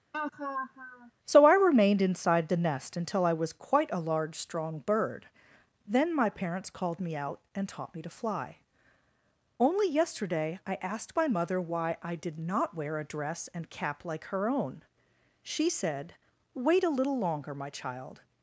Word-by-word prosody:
"So 295 -1 +10
I 305 +3 +12
remained 225 - +6
inside 175 -3 +2
the 180 - +2
nest 165 -2 -2
until 175 +2 0
I 170 - +4
was 165 0 -2
quite 295 +3 +1
a 180 - -1
large, 160 -1 -2
strong 160 -2 -6
bird. 215 +7 -1 0.6
Then 275 +10 +2
my 240 -7 +4
parents 190 -2 -6
called 175 -2 -5
me 165 -4 -4
out 140 -1 -6
and 195 0 -4
taught - - -11
me 165 - -10
to 175 - -11
fly. 220 +3 -6 1.0
"Only 375 - +4
yesterday 205 - -1
I 190 -1 -4
asked 210 +4 -6
my 325 -1 +2
mother 185 -5 0
why 165 -1 -2
I 170 0 -5
did 165 -1 -8
not 170 +1 -1
wear 155 -1 -4
a 155 - -5
dress 150 +2 -6
and 170 -3 -10
cap 145 0 -5
like 160 -2 -7
her 195 +2 -2
own. 275 +2 -2 0.6
"She 325 0 0
said, 350 - -3 0.4
'Wait 320 +8 +3
a 315 -6 +1
little 265 0 +1
longer, 155 -7 -3
my 140 0 -8
child. 130 -2 -10
180 Hz, 165 wpm, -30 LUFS, 160-245 Hz, 1.0 s, I